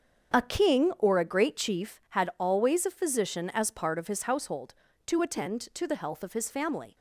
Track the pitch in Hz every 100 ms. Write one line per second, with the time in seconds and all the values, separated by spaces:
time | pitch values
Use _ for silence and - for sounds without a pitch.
0 | _ _ _ 247 - - 392 262 339 -
1 | 202 185 165 170 254 - - 180 208 -
2 | _ 196 185 - 185 196 240 349 381 -
3 | 339 247 185 175 175 220 220 - 160 160
4 | 170 202 - 277 - 151 123 _ _ _
5 | - 330 339 - 156 226 - - 349 302
6 | 151 156 190 - 226 269 320 208 113 _